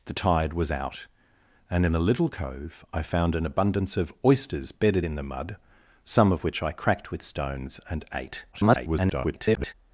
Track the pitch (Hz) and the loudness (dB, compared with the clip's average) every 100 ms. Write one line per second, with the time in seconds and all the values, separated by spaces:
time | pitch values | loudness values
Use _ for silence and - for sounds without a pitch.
0 | - 78 95 82 78 82 80 69 67 - | -6 0 2 2 2 -2 -2 -2 -6 -10
1 | - _ _ _ _ _ _ 87 87 82 | -20 _ _ _ _ _ _ 0 2 2
2 | 87 131 165 - 69 67 82 - - 82 | 2 2 0 -2 -8 -8 -14 -16 -8 -6
3 | 82 87 85 80 80 - 101 98 95 - | -2 0 2 0 -2 0 0 0 -2 -2
4 | 82 - 127 135 - 76 67 - 107 95 | -4 0 4 4 2 -6 -8 0 2 2
5 | 82 76 69 67 82 107 _ _ _ _ | -2 -6 -8 -8 -10 -12 _ _ _ _
6 | - - 101 85 82 - 80 - - 95 | 4 6 6 4 0 -2 -4 -2 0 0
7 | - 85 - - 69 69 65 - - 82 | -4 -6 -4 -4 -4 -6 -8 -10 -6 -8
8 | - 67 65 - - - 104 - 76 80 | -6 -10 -8 -14 -16 0 4 4 2 2
9 | 92 73 65 - - 110 69 - _ | 2 2 -2 -2 0 0 -2 -12 _